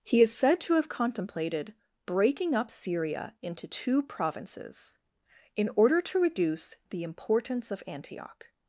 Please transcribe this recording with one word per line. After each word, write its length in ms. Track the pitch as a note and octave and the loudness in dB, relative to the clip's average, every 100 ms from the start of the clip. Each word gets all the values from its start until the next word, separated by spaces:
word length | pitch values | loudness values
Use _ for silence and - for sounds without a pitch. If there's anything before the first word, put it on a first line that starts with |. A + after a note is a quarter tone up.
He 180 | - A#3 | 2 6
is 140 | A3 | 6
said 240 | - C4 F4 | 6 4 4
to 120 | - | 2
have 160 | E4 D4+ | 0 0
contemplated 840 | - A#3+ A#3+ F#3+ - D#3+ D#3+ E3+ _ _ _ | -2 -2 -2 -6 -4 -4 -4 -8 _ _ _
breaking 500 | - F#3 A3 C#4 F4 | -4 2 4 2 0
up 180 | A#3 E3 | 0 0
Syria 680 | - - F3 D#3+ - - _ | -4 -2 -2 -2 -4 -8 _
into 260 | F3+ E3+ | -10 -8
two 380 | - - - C4+ | -6 -4 0 0
provinces, 960 | C#4 - D#3+ - - - - - - - _ _ _ _ _ | 0 -4 -4 -2 -8 -8 -10 -10 -12 -14 _ _ _ _ _
in 140 | - G#3 | -4 0
order 260 | - A#3 E4 | 4 6 4
to 180 | - F#4+ | 2 2
reduce 560 | F4 E4 E3 D#3+ - - _ | 2 2 0 0 -6 -10 _
the 140 | F3 | -8
importance 680 | E3 E3 - A3+ A#3 B3 - | -8 -10 0 0 0 -4 -2
of 100 | G3 - | -4 -8
Antioch. 600 | D3 - - - - - _ | -12 -10 -12 -14 -18 -20 _